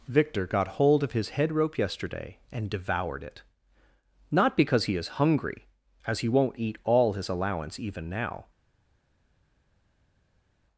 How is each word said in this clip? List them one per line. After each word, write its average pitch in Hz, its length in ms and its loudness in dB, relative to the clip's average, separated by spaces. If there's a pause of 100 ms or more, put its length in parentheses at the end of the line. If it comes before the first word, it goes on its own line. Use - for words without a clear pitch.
"Victor 120 400 2
got - 320 0
hold 143 240 6
of 135 80 -4
his 110 260 -2
head 156 140 0
rope 156 260 0
yesterday, 87 640 -4 (120)
and 104 200 -4
devoured 90 520 -4
it: - 200 -16 (880)
not 196 260 2
because 135 280 4
he 101 100 0
is - 260 -6
hungry, 151 460 0 (400)
as 113 140 -2
he 117 80 -2
won't 131 280 2
eat 110 280 -4
all 117 300 4
his 98 140 -6
allowance 90 520 -4
even 87 280 -8
now." - 360 -6 (2250)